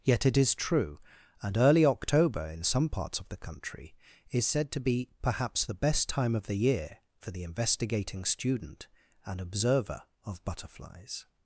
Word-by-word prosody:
Yet 130 Hz, 0 st, +3 dB
it 135 Hz, +1 st, +4 dB
is 130 Hz, -7 st, +5 dB
true, 75 Hz, -5 st, -1 dB, 0.4 s
and 100 Hz, +1 st, -4 dB
early 145 Hz, +6 st, +7 dB
October, 145 Hz, -, +2 dB
in 80 Hz, +1 st, -11 dB
some 130 Hz, -, +2 dB
parts -, -, -5 dB
of -, -, -18 dB
the -, -, -10 dB
country, -, -, -12 dB, 0.4 s
is 120 Hz, -2 st, +2 dB
said 150 Hz, -2 st, 0 dB
to -, -, -3 dB
be 125 Hz, -1 st, -1 dB
perhaps -, -, 0 dB
the -, -, -6 dB
best 145 Hz, +11 st, +1 dB
time 120 Hz, -4 st, 0 dB
of 105 Hz, -2 st, -4 dB
the 100 Hz, -, -3 dB
year 125 Hz, +4 st, 0 dB, 0.2 s
for -, -, -11 dB
the 90 Hz, -1 st, -9 dB
investigating 100 Hz, +1 st, -1 dB
student 125 Hz, +3 st, -2 dB, 0.4 s
and 95 Hz, -1 st, -8 dB
observer 105 Hz, +7 st, 0 dB, 0.2 s
of 95 Hz, -3 st, -10 dB
Butterflies. 100 Hz, -2 st, -11 dB
120 Hz, 170 wpm, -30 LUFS, 100-135 Hz, 0.4 s, early